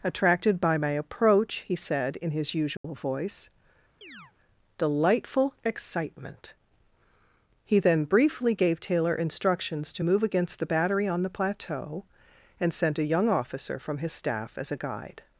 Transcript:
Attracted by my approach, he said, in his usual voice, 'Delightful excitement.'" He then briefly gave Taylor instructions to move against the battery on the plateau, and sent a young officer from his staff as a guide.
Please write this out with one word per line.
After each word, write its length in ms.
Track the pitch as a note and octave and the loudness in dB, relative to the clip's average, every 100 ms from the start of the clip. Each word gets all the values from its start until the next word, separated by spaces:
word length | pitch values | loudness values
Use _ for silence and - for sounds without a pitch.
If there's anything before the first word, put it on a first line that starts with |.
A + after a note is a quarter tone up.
Attracted 560 | F#3 - F#3 F3+ A3 F3+ | -4 2 2 4 2 2
by 180 | E3 D#3+ | 2 2
my 140 | D3 | 0
approach, 720 | D3 D3+ - A3 G3+ A3 - - | -2 -4 2 6 6 2 -8 -6
he 80 | |
said, 400 | F3 - C#3+ B2+ D3 | -6 -2 -2 -2 -4
in 140 | E3+ | -4
his 240 | D3+ D3 | -2 -2
usual 400 | E3 D3+ - E3 | -2 -2 -4 -10
voice, 540 | D3 C#3 C3+ F#3 - - _ _ _ _ _ - A#3 D3+ _ _ _ _ - | -6 -4 -4 -4 -6 -12 _ _ _ _ _ -20 -20 -20 _ _ _ _ -2
'Delightful 800 | D#3 D3 E3 A3+ - C4+ C#4 _ | 0 2 4 2 0 0 0 _
excitement.'" 920 | A#3 A3 - F3 D#3+ - C3 - - - _ _ _ _ _ _ _ _ _ _ | -4 -4 -6 -6 -6 -10 -14 -14 -20 -20 _ _ _ _ _ _ _ _ _ _
He 140 | _ G#3 | _ 4
then 260 | F3+ E3 | 6 4
briefly 480 | D3+ G#3 D4 - B3 | 4 4 4 2 -2
gave 260 | G#3+ F3+ E3 | 2 2 2
Taylor 360 | - F3 E3 | 0 0 2
instructions 800 | E3 E3 - F#3+ F3+ - D#3 D3 | 0 -2 0 0 0 -2 -6 -6
to 100 | - | -2
move 220 | E3+ G3+ | 2 2
against 360 | G#3+ F3+ F3 - | 2 0 0 -4
the 60 | |
battery 420 | D#3 D#3+ F3 G3 G3+ | -2 0 2 0 0
on 160 | F3 | 0
the 60 | F#3 | -2
plateau, 760 | F#3 F#3+ G3+ - C#3 D3 D#3+ - _ _ _ _ _ | -2 -4 -4 -6 -6 -6 -10 -12 _ _ _ _ _
and 140 | E3+ | -2
sent 260 | - D#3+ D3+ | 2 0 0
a 40 | |
young 260 | D3+ E3 A3+ | 0 2 2
officer 500 | E3 A#2+ C3+ - C3 | 0 -2 -8 -6 -6
from 200 | - D3 | -6 -6
his 140 | D#3+ | -4
staff 440 | - D3 A2 A2+ - | -4 -4 -4 -6 -8
as 140 | D3 | -6
a 60 | C#3+ | -6
guide. 460 | C#3 G#2+ - - _ | -6 -6 -10 -16 _